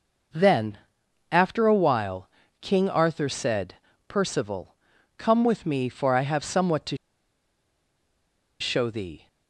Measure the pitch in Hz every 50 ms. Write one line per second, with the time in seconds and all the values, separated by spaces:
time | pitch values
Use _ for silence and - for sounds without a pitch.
0 | _ _ _ _ _ _ - 160 190 202 170 117 107 107 104 - _ _ _ _
1 | _ _ _ _ _ _ 156 170 185 - - 226 226 214 214 202 175 147 127 113
2 | 104 98 92 92 92 _ _ _ _ _ _ _ - - 196 185 190 196 - 156
3 | 160 165 156 - 151 135 - - - 131 110 101 92 - - _ _ _ _ _
4 | _ _ - 202 190 - - 151 117 101 101 92 80 - _ _ _ _ _ _
5 | _ _ _ - - 226 226 233 233 240 214 - - 165 143 135 127 123 - -
6 | - 131 127 127 139 139 156 147 - - - 190 185 180 160 143 _ - 147 -
7 | _ _ _ _ _ _ _ _ _ _ _ _ _ _ _ _ _ _ _ _
8 | _ _ _ _ _ _ _ _ _ _ _ _ - - - 139 123 117 107 113
9 | 95 87 76 - _ _ _ _ _